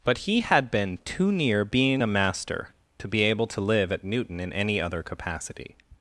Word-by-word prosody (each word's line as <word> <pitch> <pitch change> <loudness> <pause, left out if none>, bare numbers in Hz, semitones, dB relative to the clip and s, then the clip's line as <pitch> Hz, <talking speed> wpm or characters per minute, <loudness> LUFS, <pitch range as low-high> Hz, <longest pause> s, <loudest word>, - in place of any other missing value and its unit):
But 125 -1 +2
he 220 +4 +2
had 130 - +3
been 95 -3 -1
too 190 +2 0
near 125 - +2
being 130 +4 +3
a 120 - +2
master 100 -3 -1 0.3
to - - -10
be 110 +1 +2
able 110 +1 +3
to 105 - -6
live 100 -2 +2
at - - -4
Newton 95 -4 -4
in 90 0 -7
any 100 +1 0
other 85 -1 -4
capacity. - - -9
105 Hz, 200 wpm, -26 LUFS, 95-125 Hz, 0.3 s, had